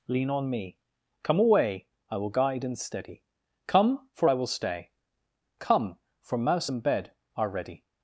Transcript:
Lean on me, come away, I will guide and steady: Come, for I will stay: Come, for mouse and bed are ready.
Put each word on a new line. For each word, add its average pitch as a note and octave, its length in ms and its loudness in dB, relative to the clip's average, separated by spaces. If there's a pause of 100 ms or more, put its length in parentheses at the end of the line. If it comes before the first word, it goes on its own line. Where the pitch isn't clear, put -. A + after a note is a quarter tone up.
Lean C3 220 -2
on C#3 200 -2
me, G#2 280 -6 (460)
come D#3+ 160 2
away, D#3 480 4 (220)
I A2 80 -2
will G2+ 120 -2
guide C3 340 0
and B2+ 140 -4
steady: - 460 -10 (440)
Come, A3+ 460 4
for D#3+ 180 4
I C#3 60 6
will B2+ 140 0
stay: F2 440 -6 (680)
Come, A#2+ 380 0 (240)
for - 160 -6
mouse D3+ 320 -2
and B2 160 -6
bed A#2 300 -2 (240)
are A2 120 -2
ready. F#2 360 -10 (200)